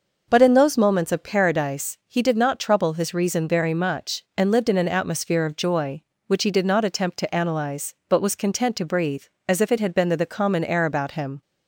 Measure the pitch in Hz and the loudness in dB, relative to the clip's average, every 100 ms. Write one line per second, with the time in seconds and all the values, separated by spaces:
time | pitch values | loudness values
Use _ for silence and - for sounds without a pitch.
0 | _ _ _ 240 254 247 294 262 208 190 | _ _ _ 6 8 8 6 4 2 2
1 | 165 165 - 208 180 156 143 139 - - | -2 -4 -2 0 2 0 -4 -6 -10 -12
2 | _ 247 247 220 247 - - 208 165 160 | _ 0 0 2 0 0 0 2 2 -2
3 | 165 175 175 170 160 170 165 165 180 160 | -4 -2 -2 -2 0 0 0 0 -2 -4
4 | - - _ - 196 226 233 185 170 180 | -8 -12 _ -2 2 2 2 0 0 -2
5 | - 165 - 170 156 151 180 175 143 147 | -4 -6 -2 -2 -2 -4 -2 -2 -4 -8
6 | _ _ _ 196 208 185 185 202 214 - | _ _ _ -2 0 0 2 0 0 -2
7 | 185 - - 170 170 156 147 143 - _ | -6 -4 -6 -2 -2 -4 -6 -8 -10 _
8 | _ 175 196 - 202 190 247 220 165 180 | _ 0 0 -2 -4 -2 -4 -4 -4 -2
9 | 156 139 _ _ - 180 214 233 208 180 | -2 -4 _ _ -4 0 0 0 0 0
10 | 175 165 165 - 202 180 165 175 165 147 | 0 -2 -4 -2 -2 0 -2 -2 0 -2
11 | 139 - 139 139 _ _ | -4 -6 -8 -10 _ _